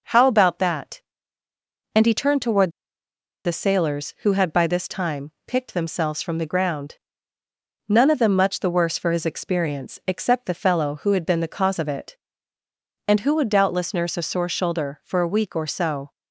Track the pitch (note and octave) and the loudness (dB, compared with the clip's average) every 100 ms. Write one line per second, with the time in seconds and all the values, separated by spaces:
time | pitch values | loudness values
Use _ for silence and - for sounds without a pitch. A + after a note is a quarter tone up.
0 | - A#3 C4 A3 F#3 - F3+ D#3 - - | 2 4 6 6 4 2 -2 -2 -8 -18
1 | _ _ _ _ _ _ _ _ _ A3 | _ _ _ _ _ _ _ _ _ 2
2 | A3 A3 C#4 C#4+ A#3+ G3+ F#3 - _ _ | 2 2 0 0 0 2 0 -2 _ _
3 | _ _ _ _ - - G3 G3 D#3+ C#3+ | _ _ _ _ -6 -2 0 2 0 -2
4 | - _ G#3+ G3 F3+ F3 E3+ F3+ - - | -8 _ 0 0 0 2 0 0 -4 -6
5 | F3 C#3+ C#3+ _ - B3+ - F3+ E3 - | -4 -4 -10 _ -4 -4 -2 -4 -4 -2
6 | D#3 D3+ - E3 D#3+ F#3 F#3 D3+ C#3+ - | -4 -4 -4 -4 -2 -2 -2 -4 -8 -14
7 | _ _ _ _ _ _ _ _ - G#3+ | _ _ _ _ _ _ _ _ 0 4
8 | C#4 C#4+ A3 F#3 G3 - F#3 F3 E3 - | 4 4 2 4 2 0 0 0 0 -2
9 | E3+ E3+ D#3+ - - F3+ D#3+ C#3+ B2+ - | -2 0 -2 -6 -4 -2 -2 -4 -8 -8
10 | - F3+ - B3 - E3+ F#3 F3 D3 D3 | -6 -4 0 0 0 -2 0 2 0 -2
11 | G3+ G3 D#3+ E3+ E3 - F#3+ F#3+ D3 C#3 | 0 0 0 -2 -2 -2 -2 0 -4 -4
12 | - - _ _ _ _ _ _ _ _ | -8 -20 _ _ _ _ _ _ _ _
13 | - G#3 A3+ D#4 A#3 G3+ G3 F3+ F3 F3 | 0 2 2 0 2 2 2 0 -2 -4
14 | F3 - E3 F#3 F3 - F3 E3+ C#3+ C#3+ | -2 -4 -4 -4 -4 -2 -2 -2 -4 -8
15 | _ F#3 E3+ G#3 A3 E3+ D#3 - E3+ C#3+ | _ -2 0 0 -2 -4 -6 -4 -2 -2
16 | C#3 _ _ | -8 _ _